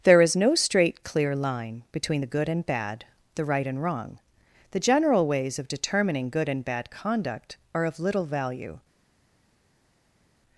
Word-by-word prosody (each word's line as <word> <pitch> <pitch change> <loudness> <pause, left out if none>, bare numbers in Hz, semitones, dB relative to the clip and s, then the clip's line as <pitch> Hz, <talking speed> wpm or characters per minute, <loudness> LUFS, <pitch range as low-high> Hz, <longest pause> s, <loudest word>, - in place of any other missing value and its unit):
There 180 -2 +11
is 165 0 +6
no 225 - +5
straight 185 - +4
clear 145 -3 0
line 120 -4 -5
between 155 -2 -2
the 135 - -5
good 150 +4 -2
and 165 +1 -2
bad, 110 -3 -4 0.3
the 160 - -2
right 140 -2 -1
and 135 +2 -5
wrong. 175 0 -5 0.5
The 195 - -3
general 250 - +5
ways 135 -3 -1
of 145 -3 -8
determining 145 -1 -1
good 155 +3 -1
and 135 -2 -3
bad 120 -1 -5
conduct 215 0 -5 0.2
are 165 0 0
of 165 0 -4
little 195 +1 -1
value. 130 - -6
150 Hz, 160 wpm, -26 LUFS, 135-175 Hz, 0.5 s, There